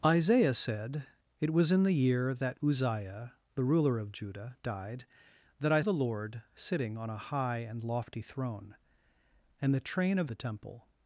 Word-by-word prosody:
Isaiah 165 - +6
said 120 +6 -1 0.4
it 155 +1 0
was 170 0 +5
in 190 +1 +6
the 195 -1 +4
year 130 -3 +3
that 130 0 -3
Uzziah, 120 -5 -1 0.2
the 135 - -1
ruler 140 -3 +4
of 105 -1 -8
Judah, 100 +4 -10
died 115 +2 -7 0.5
that 150 +2 +2
I 155 0 +6
the 205 +5 +2
Lord 115 -5 -3
sitting 120 - -2
on 115 0 -7
a 110 - -6
high 125 +1 -2
and 115 0 -8
lofty 115 0 -4
throne; 110 -4 -7 0.9
and 135 0 +3
the 135 - +2
train 185 +5 +1
of 175 -4 0
the 115 - -7
temple. 115 0 -9
125 Hz, 170 wpm, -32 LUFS, 110-150 Hz, 0.9 s, Isaiah